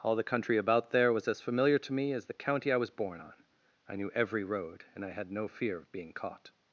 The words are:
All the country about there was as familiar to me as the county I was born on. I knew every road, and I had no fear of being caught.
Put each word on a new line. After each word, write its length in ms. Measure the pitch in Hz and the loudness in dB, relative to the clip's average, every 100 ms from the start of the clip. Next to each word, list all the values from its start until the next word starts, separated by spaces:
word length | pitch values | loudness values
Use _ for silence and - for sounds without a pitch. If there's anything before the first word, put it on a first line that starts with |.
All 120 | 113 | 2
the 80 | 110 | 0
country 340 | - 120 110 110 | 2 0 2 2
about 320 | 101 117 - | 4 2 4
there 240 | 127 123 | 4 4
was 140 | 113 117 | 4 0
as 140 | 107 | -2
familiar 360 | - 123 143 143 | 0 2 4 4
to 160 | - | 2
me 180 | 135 139 | -2 -2
as 140 | 131 | -4
the 80 | - | -6
county 380 | - - 143 139 | -6 -2 0 2
I 60 | 127 | 2
was 120 | 117 | 0
born 320 | - 101 85 | -2 -6 -6
on. 140 | 78 - _ _ _ _ - | -14 -20 _ _ _ _ -10
I 80 | 98 | -6
knew 140 | 98 | -2
every 300 | 117 110 110 | 0 0 0
road, 400 | 95 104 82 90 - | 0 -2 -4 -12 -16
and 100 | 98 | -10
I 60 | 98 | -8
had 200 | 90 92 | -8 -6
no 180 | 101 107 | -4 -4
fear 300 | - 117 87 | -4 -4 -4
of 120 | 78 | -8
being 220 | 98 82 | -12 -10
caught. 380 | - 95 - - _ _ | -8 -8 -10 -20 _ _